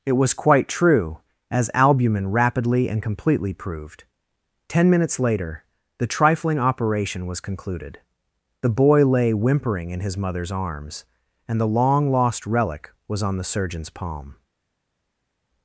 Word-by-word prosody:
It 135 - -1
was 130 -1 +3
quite 145 -1 +4
true 115 - +2 0.3
as 120 -2 0
albumin 120 -7 +3
rapidly 120 +2 +1
and 110 0 -4
completely 105 0 -1
proved. 80 -5 -12 0.7
Ten 170 +2 +4
minutes 170 -6 +2
later, 100 -10 -2 0.3
the 120 - -2
trifling 155 +3 +2
operation 110 -7 -1
was 90 0 -7
concluded; 95 -4 -9 0.6
the 125 - +1
boy 145 +5 +5
lay 125 -3 +2
whimpering 110 -6 -1
in 90 0 -7
his 100 -1 -5
mother's 90 -2 -5
arms 80 -6 -7 0.5
and 115 -1 -2
the 110 - +1
long 135 +5 +2
lost 120 -4 0
relic 105 -9 -2 0.2
was 105 0 -4
on 95 -2 -2
the 90 - -5
surgeon's 90 -5 -5
palm. 75 -7 -11
110 Hz, 140 wpm, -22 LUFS, 95-130 Hz, 0.7 s, boy